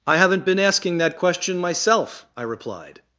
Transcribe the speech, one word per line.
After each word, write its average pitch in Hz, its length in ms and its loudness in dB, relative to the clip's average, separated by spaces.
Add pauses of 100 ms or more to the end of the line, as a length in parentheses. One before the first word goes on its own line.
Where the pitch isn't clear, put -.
I 151 100 4
haven't 185 300 2
been 190 140 2
asking 190 380 0
that 165 200 0
question 180 400 -2
myself," 180 680 0 (120)
I 120 60 -8
replied. 101 580 -10 (160)